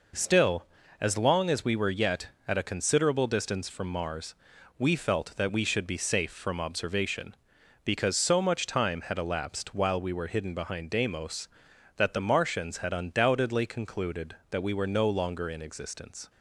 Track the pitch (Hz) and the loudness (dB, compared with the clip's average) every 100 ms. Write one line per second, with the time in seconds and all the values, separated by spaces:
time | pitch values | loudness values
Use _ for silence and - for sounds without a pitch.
0 | _ - - 185 120 85 - - - - | _ -6 4 6 6 2 -6 -20 -20 -2
1 | 107 101 120 175 185 135 123 110 101 95 | 0 4 4 6 4 0 2 2 2 2
2 | 104 90 - _ - 95 - 92 - 151 | 2 0 -6 _ -2 -2 -2 -4 2 4
3 | 156 135 123 110 - 98 - - 92 87 | 4 2 2 0 0 -4 -4 -6 -4 -2
4 | 82 80 - - - - - _ 139 170 | -4 -6 -10 -16 -20 -20 -20 _ 0 2
5 | - 87 - - 98 110 104 107 87 90 | 2 0 0 -2 0 0 0 -2 -2 -4
6 | - 104 82 - - 87 80 80 85 101 | 0 0 0 -4 -4 -2 -4 -4 -2 -2
7 | 98 - - - _ _ _ _ - 101 | -2 -4 -10 -18 _ _ _ _ -4 0
8 | 101 - - 175 190 170 - 131 104 85 | 0 2 4 4 4 0 0 0 0 -2
9 | - 92 85 85 71 - - 98 95 92 | -4 -4 -2 -2 -4 -8 -8 0 2 2
10 | 92 87 85 110 98 87 85 90 80 104 | -2 -4 -2 -2 -4 -6 -6 -8 -4 -2
11 | 123 82 80 - - - - - - - | -2 -4 -8 -10 -12 -18 -20 -20 -20 0
12 | 104 - 98 143 165 - 82 - 90 90 | 2 2 2 4 2 -2 -6 -6 -4 -2
13 | 90 113 123 127 123 117 117 - 107 - | -2 2 4 4 2 0 0 -4 -6 -2
14 | 90 82 80 - _ 95 98 101 98 104 | -2 -4 -8 -12 _ -2 0 0 0 2
15 | 110 98 87 87 85 80 78 - 71 - | 2 2 0 -2 -6 -6 -10 -10 -12 -12
16 | - - - _ | -14 -16 -18 _